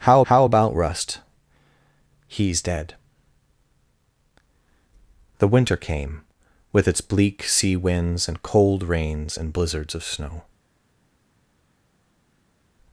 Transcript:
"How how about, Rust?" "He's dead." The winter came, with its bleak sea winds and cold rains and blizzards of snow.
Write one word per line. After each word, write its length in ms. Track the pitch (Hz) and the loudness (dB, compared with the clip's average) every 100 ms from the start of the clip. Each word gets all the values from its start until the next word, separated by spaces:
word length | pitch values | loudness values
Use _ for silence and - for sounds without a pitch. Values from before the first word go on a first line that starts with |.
"How 160 | - 135 123 | 6 6 6
how 160 | 127 | 6
about, 300 | 127 110 110 | 6 4 2
Rust?" 460 | 87 82 85 - - _ _ _ _ _ _ _ _ _ _ _ | 0 -2 -4 -8 -12 _ _ _ _ _ _ _ _ _ _ _
"He's 340 | - 98 85 | -4 -2 -2
dead." 320 | - 85 78 - _ _ _ _ _ _ _ _ _ _ _ _ _ _ _ _ _ _ _ _ _ _ _ _ | -4 -6 -8 -18 _ _ _ _ _ _ _ _ _ _ _ _ _ _ _ _ _ _ _ _ _ _ _ _
The 100 | 101 | 4
winter 280 | 123 123 90 | 4 2 -2
came, 460 | - 76 71 78 _ _ _ _ _ | -4 -6 -6 -12 _ _ _ _ _
with 160 | 101 95 | 2 2
its 140 | 87 | -2
bleak 420 | - 101 101 - | -2 0 0 0
sea 320 | - - 98 92 | -4 -2 0 0
winds 500 | 90 90 85 85 - | 0 0 -2 -2 -6
and 160 | - | -8
cold 420 | - 107 101 98 | 0 2 4 0
rains 540 | 87 82 78 76 76 - | -2 -2 -2 -6 -8 -8
and 160 | 80 | -6
blizzards 440 | 82 85 78 76 82 | -2 -2 -4 -8 -10
of 80 | |
snow. 400 | - - 76 80 - _ _ _ _ _ _ _ _ _ _ _ _ _ _ _ _ _ _ _ _ _ _ _ _ | -10 -10 -10 -14 -18 _ _ _ _ _ _ _ _ _ _ _ _ _ _ _ _ _ _ _ _ _ _ _ _